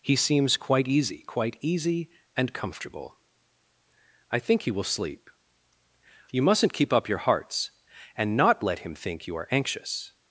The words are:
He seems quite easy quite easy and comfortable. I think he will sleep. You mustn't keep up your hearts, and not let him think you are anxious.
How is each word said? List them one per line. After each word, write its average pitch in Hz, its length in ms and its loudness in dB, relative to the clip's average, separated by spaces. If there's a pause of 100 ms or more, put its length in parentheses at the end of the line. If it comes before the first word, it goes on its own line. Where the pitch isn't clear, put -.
He 139 140 2
seems 139 420 2
quite 131 300 0
easy 139 400 0
quite 117 340 -2
easy 170 480 -2 (260)
and 127 180 0
comfortable. - 640 -10 (1120)
I 120 80 0
think 220 240 2
he - 80 -2
will 98 120 -2
sleep. - 460 -6 (1000)
You 127 100 0
mustn't 196 320 4
keep - 200 2
up 117 160 2
your 98 100 0
hearts, - 520 -2 (440)
and 107 220 0
not 190 260 4
let 90 160 0
him 82 160 -10
think 85 320 -8
you 85 80 -6
are 82 160 -8
anxious. - 640 -4 (160)